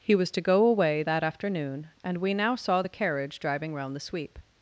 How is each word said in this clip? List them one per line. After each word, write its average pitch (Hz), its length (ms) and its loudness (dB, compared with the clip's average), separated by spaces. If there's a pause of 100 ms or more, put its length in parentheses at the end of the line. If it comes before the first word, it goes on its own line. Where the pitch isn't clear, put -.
He 208 120 6
was 180 160 2
to 180 100 -4
go 190 240 6
away 170 380 4
that 160 240 0
afternoon, 156 640 -4 (180)
and 180 140 -4
we 190 140 0
now 214 220 0
saw 185 280 0
the 185 80 -6
carriage 147 500 -4
driving 156 340 -4
round 139 220 -6
the 143 40 -8
sweep. - 380 -8 (240)